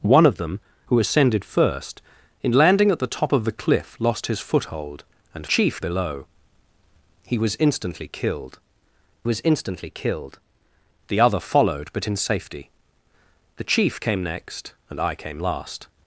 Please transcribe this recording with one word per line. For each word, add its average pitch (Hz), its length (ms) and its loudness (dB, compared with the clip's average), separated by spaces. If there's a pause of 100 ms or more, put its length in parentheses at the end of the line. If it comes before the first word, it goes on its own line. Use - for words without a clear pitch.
One 139 240 6
of 131 120 4
them, 85 220 -4 (260)
who 120 140 4
ascended 113 460 2
first, - 560 -2 (400)
in 123 100 0
landing 185 380 6
at 180 80 0
the - 160 -6
top - 180 -2
of 120 140 2
the 110 60 0
cliff - 480 0
lost 117 280 0
his 110 120 -4
foothold 76 640 -6 (300)
and 82 120 -10
chief - 360 0
below. 87 480 -4 (1000)
He 117 140 -2
was 107 220 0
instantly 90 480 0
killed 78 500 -6 (640)
was 117 200 0
instantly 98 460 -2
killed. - 480 -6 (720)
The 101 120 2
other 107 200 6
followed, 85 520 0
but 104 160 -4
in 104 80 -2
safety. 82 540 -6 (840)
The 110 80 -8
chief - 360 0
came 101 240 -2
next, - 480 -10 (180)
and 73 100 -8
I 80 140 0
came 76 260 -12
last. 82 480 -6 (180)